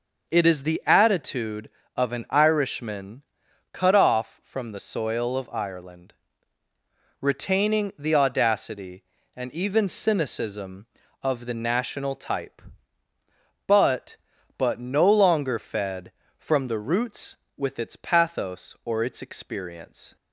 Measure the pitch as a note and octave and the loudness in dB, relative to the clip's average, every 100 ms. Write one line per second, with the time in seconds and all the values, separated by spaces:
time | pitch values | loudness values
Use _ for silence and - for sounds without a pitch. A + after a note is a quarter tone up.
0 | _ _ _ E3+ E3 D3+ C#3 D#3+ - F3 | _ _ _ 2 4 2 -2 -2 4 4
1 | A3+ F#3 - C3 A2 G#2+ A2 _ _ - | 6 2 -2 -4 -4 -6 -10 _ _ -2
2 | B2 A#2+ - C#3+ D#3 D#3 C3 - A2+ G2+ | -2 -2 0 4 4 4 -2 -4 -6 -8
3 | G2 B2 _ _ _ _ _ - F#3 G3+ | -8 -16 _ _ _ _ _ 0 4 6
4 | D#3 A2 - _ _ C3+ A#2 G2+ - A#2+ | 6 4 -2 _ _ -8 -6 -8 -6 -4
5 | A2 A#2 A#2+ C3 B2 A#2 G2+ F#2 F2+ F2 | -2 0 -2 -2 -4 -6 -6 -8 -14 -18
6 | F2 _ _ _ _ _ _ _ _ _ | -20 _ _ _ _ _ _ _ _ _
7 | _ _ C#3 C3+ - F#3+ G#3+ G#3+ G#3 - | _ _ -2 0 0 0 2 0 -2 -6
8 | D3 D3+ C3+ B2+ A#2 A2 - G2+ F#2 F#2 | 0 2 2 2 2 0 -4 -8 -10 -12
9 | _ _ _ - B2+ D3+ G3 G#3 G3+ - | _ _ _ -12 -10 -4 -2 0 0 0
10 | - G#3 C#3 - A2+ G2+ F#2+ F#2 G#2+ _ | 0 0 -2 -2 -4 -6 -10 -12 -18 _
11 | _ _ C3+ B2 A#2+ A#2 A#2 B2 B2+ - | _ _ -4 -4 -6 -4 0 0 -2 -6
12 | C#3 C3+ - F#2+ E2+ _ - - _ _ | -6 -6 -4 -4 -4 _ -20 -20 _ _
13 | _ _ _ _ _ _ - G3+ D#3+ B2+ | _ _ _ _ _ _ 2 4 4 2
14 | - - _ _ _ - B2+ A2 B2 C#3 | -6 -20 _ _ _ -2 -2 0 -2 4
15 | F#3 G#3+ F#3+ D#3+ C3 A#2 - A2 G2 F#2 | 6 6 6 4 0 -4 -2 -4 -2 -4
16 | F#2 _ _ _ - D3+ B2+ A2 G#2+ F#3+ | -10 _ _ _ 0 0 0 -4 0 -2
17 | A#3+ - - - _ - C3+ - A2+ - | -2 -8 -12 -14 _ -4 -4 -4 -8 -8
18 | - E3+ E3+ - F#2+ F#2 - - - A2+ | 2 2 2 -2 -6 -6 -12 -12 -4 -2
19 | A2+ - - - - G#2 F2+ E2+ E2 - | -2 -4 -10 -10 -6 -6 -6 -10 -14 -16
20 | - _ _ | -16 _ _